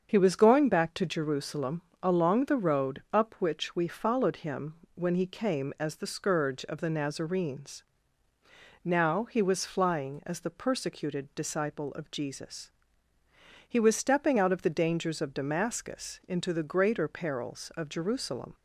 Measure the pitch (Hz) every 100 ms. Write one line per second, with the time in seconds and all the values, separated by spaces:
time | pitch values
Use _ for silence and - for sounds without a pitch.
0 | _ 208 185 175 214 269 277 180 165 -
1 | 175 170 151 143 - 151 127 170 _ _
2 | 185 175 165 220 277 277 175 143 135 139
3 | _ 214 220 - 175 156 - - 170 -
4 | 220 254 202 160 160 131 143 156 - -
5 | 175 180 185 - 220 147 139 - 156 -
6 | 196 - 208 175 139 131 - 156 170 156
7 | 147 151 165 185 165 135 139 - _ _
8 | _ _ _ _ _ - - - 175 175
9 | 160 175 233 233 185 185 - - 180 165
10 | 135 143 - 175 165 - 262 254 175 -
11 | 151 143 139 - 151 160 151 151 143 -
12 | 147 - 139 - - - - _ _ _
13 | _ _ _ _ - - _ 240 220 220
14 | - 277 311 247 185 185 185 160 165 170
15 | 165 156 151 143 139 156 226 - - -
16 | - - - 180 185 165 151 180 196 233
17 | 151 - 170 131 117 131 - - 147 170
18 | 170 254 - 117 - -